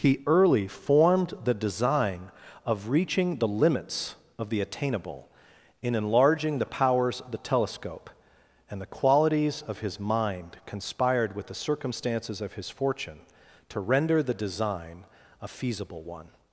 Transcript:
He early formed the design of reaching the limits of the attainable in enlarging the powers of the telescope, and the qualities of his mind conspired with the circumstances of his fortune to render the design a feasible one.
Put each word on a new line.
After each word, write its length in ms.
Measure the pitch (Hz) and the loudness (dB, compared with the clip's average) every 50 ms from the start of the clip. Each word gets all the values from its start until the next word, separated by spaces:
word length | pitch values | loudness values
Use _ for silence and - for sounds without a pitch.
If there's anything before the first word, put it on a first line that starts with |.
He 220 | - 139 135 - - | 6 4 4 4 2
early 420 | 143 160 180 190 180 139 110 98 | 2 4 6 6 6 6 4 2
formed 680 | 98 - - - - 143 147 160 175 185 185 180 - - - - | -2 -8 -10 0 4 6 6 8 6 6 4 2 -2 -4 -4 -2
the 100 | 123 117 | -2 0
design 760 | 101 110 104 90 92 120 123 151 143 117 101 92 87 90 92 - - - - - - _ | 0 0 -2 0 0 0 2 2 2 0 0 -2 -6 -10 -14 -16 -20 -20 -20 -20 -8 _
of 240 | 123 110 101 101 110 | -2 -2 -2 -2 0
reaching 460 | 131 160 185 180 - 196 180 180 165 | 2 2 2 2 0 0 0 0 0
the 120 | 117 117 | 0 0
limits 680 | 107 104 107 139 170 147 95 - - - - - - - - _ _ _ | 0 2 2 4 4 4 2 -2 -6 -8 -8 -8 -10 -12 -16 _ _ _
of 120 | - 113 104 | -10 -6 -2
the 120 | 113 104 | -2 -2
attainable 640 | 98 - - - 143 139 123 95 80 90 73 67 - _ _ - _ _ _ _ _ _ _ _ | -2 -4 -4 -6 -4 -2 -2 -4 -4 -8 -12 -12 -16 _ _ -20 _ _ _ _ _ _ _ _
in 100 | - 123 | -4 -2
enlarging 680 | 120 110 107 104 110 120 135 147 160 151 147 156 151 131 | 0 0 0 4 6 6 6 6 4 2 -2 -2 0 -2
the 60 | 110 | -2
powers 540 | - - - 139 131 127 127 123 123 117 - | -4 0 0 2 4 4 2 2 0 -2 -6
of 140 | - - | -8 -8
the 40 | 110 | -10
telescope, 720 | 107 - - 135 123 110 95 - - - 95 80 - - - - _ _ _ _ _ _ _ _ _ _ _ | -8 -2 0 2 2 2 0 -4 -10 -10 -10 -10 -10 -14 -18 -20 _ _ _ _ _ _ _ _ _ _ _
and 100 | 104 98 | -10 -10
the 60 | 95 | -10
qualities 760 | - - - - 135 135 147 156 156 156 151 151 151 147 - - | -12 -6 0 4 4 6 6 4 4 2 2 2 0 -2 -4 -8
of 120 | - 104 - | -8 -8 -4
his 200 | 113 101 87 - | -6 -6 -6 -4
mind 600 | 101 104 110 113 113 104 95 90 87 85 - - _ | -2 -2 0 0 0 -2 -4 -6 -10 -14 -18 -18 _
conspired 680 | - - 101 - - - - 131 127 127 123 117 101 98 | -10 -10 -8 -8 -10 -4 0 0 2 2 2 0 0 -2
with 120 | 104 98 | -8 -10
the 80 | - 107 | -8 -10
circumstances 880 | - - - 151 147 - 131 120 - - 123 117 113 - - 107 92 | -8 -2 -2 -2 -2 -2 -6 -6 -4 -4 -2 -2 -2 -4 -6 -6 -6
of 100 | 107 95 | -6 -8
his 160 | - - 95 - | -8 -10 -12 -12
fortune 520 | - - 135 135 131 - - - 78 73 - _ _ _ - - - - _ _ | -6 -4 -2 -2 -2 -4 -8 -12 -12 -18 -20 _ _ _ -20 -20 -20 -20 _ _
to 100 | - 107 | -8 -6
render 420 | 95 98 127 139 156 160 165 160 | 0 2 2 2 4 4 2 2
the 120 | 143 127 117 | 2 0 -2
design 720 | 98 110 98 90 101 110 107 98 85 82 82 85 87 95 _ - - - - - _ | -2 -4 -6 -2 -2 -2 -2 -2 -4 -8 -12 -16 -18 -20 _ -20 -20 -20 -20 -16 _
a 80 | - - | -14 -14
feasible 540 | - - - 123 113 101 101 82 90 82 | -10 -6 -6 -6 -4 -6 -8 -10 -10 -12
one. 260 | 80 85 85 82 80 80 _ _ _ _ | -12 -12 -12 -12 -14 -18 _ _ _ _